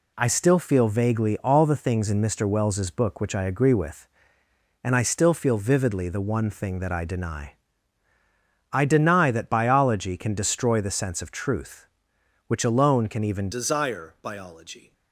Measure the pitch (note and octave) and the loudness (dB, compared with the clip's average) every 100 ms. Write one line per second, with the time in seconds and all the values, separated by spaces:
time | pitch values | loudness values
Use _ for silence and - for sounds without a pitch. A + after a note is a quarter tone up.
0 | _ - A#2+ - F3 F3+ - C3+ A2+ G#2+ | _ 0 2 4 4 4 4 4 4 2
1 | A#2+ A#2 A2 G#2+ B2 C#3+ D#3 C#3+ C3+ A2+ | 2 2 0 0 2 4 4 2 0 0
2 | G#2+ G#2 A2 - G#2 G#2+ G#2+ G2 F#2 - | 0 0 0 0 0 2 0 -2 -4 -2
3 | A2 - G#2 G#2 F#2+ F#2+ C3 A#2 D2+ - | -4 -2 -4 -2 -4 2 2 2 -2 -10
4 | _ _ _ _ _ _ _ _ A#2+ B2+ | _ _ _ _ _ _ _ _ -2 0
5 | A#2 - E3+ E3 C#3 A2 G2+ C#3 B2+ G2 | 0 2 2 2 0 0 2 2 2 -2
6 | F2+ G2+ G2 A2 A2 - G2+ F#2 F#2 F2 | -4 -4 -2 -2 -2 -4 -8 -6 -4 -4
7 | E2+ F#2 F2 D2+ C#2+ _ _ _ _ _ | -4 -6 -6 -10 -14 _ _ _ _ _
8 | _ _ _ _ _ _ _ C3 C#3+ D3+ | _ _ _ _ _ _ _ -2 2 4
9 | D#3 F3+ D3+ A2+ - A2+ A#2 C#3 C3+ G#2+ | 4 4 2 0 -2 0 2 2 2 0
10 | F#2 F2+ A2 G#2 G#2 - B2 A2+ G2 - | -4 -6 -4 -4 -4 -2 0 0 -2 -6
11 | G2 F2+ E2+ - - G2 - - _ _ | -6 -8 -10 -8 -4 -4 -6 -20 _ _
12 | _ _ _ _ _ A2+ B2 A#2 D3 C3 | _ _ _ _ _ -2 0 2 4 2
13 | A2 A2 G#2+ G2 G2 A#2+ A#2 D3+ C#3+ F#2+ | 0 -2 -4 -4 -4 -6 -4 -2 -2 -6
14 | D#2+ _ A#2 G2+ F#2 E2 E2 - D#2+ _ | -14 _ -12 -12 -14 -20 -20 -20 _ _
15 | _ | _